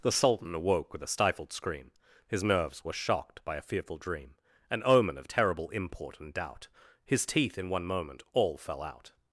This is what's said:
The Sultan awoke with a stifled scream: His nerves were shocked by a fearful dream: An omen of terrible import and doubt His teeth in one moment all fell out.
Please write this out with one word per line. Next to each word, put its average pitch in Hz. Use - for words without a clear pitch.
The 123
Sultan 101
awoke 82
with 76
a 69
stifled 87
scream: 71
His 95
nerves 92
were 80
shocked -
by 80
a 71
fearful 85
dream: 76
An 113
omen 120
of 67
terrible 90
import 87
and 78
doubt 78
His 131
teeth 139
in 92
one 90
moment 85
all 90
fell 71
out. -